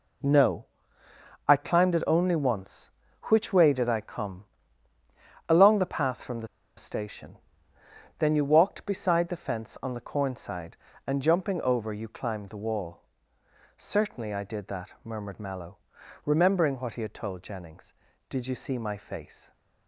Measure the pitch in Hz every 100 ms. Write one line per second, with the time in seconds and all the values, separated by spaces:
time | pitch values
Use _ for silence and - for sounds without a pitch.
0 | _ _ 139 147 120 87 - _ _ _
1 | - - - - - 143 - 175 185 170
2 | - 165 185 165 135 101 95 - - _
3 | _ _ - 220 - 185 156 127 117 110
4 | - - 101 92 - _ _ _ _ _
5 | _ _ - - - 165 196 214 185 -
6 | 139 120 - 117 113 _ _ - - 113
7 | 104 - 80 98 _ _ _ _ - -
8 | - _ 151 151 143 151 196 - - 196
9 | - 170 175 175 - 113 113 - 131 120
10 | - 147 139 127 - 90 85 - - -
11 | - 139 135 175 185 185 127 123 107 104
12 | 110 - 123 110 101 104 110 110 87 -
13 | _ _ _ _ _ _ _ _ - 202
14 | 214 - 107 101 101 107 95 95 90 -
15 | 113 110 101 95 101 95 87 - _ _
16 | - - - 151 180 190 151 131 123 120
17 | 110 - 104 92 - 98 85 80 - _
18 | _ _ _ 135 123 127 - 127 110 101
19 | - 90 78 - - _ _ _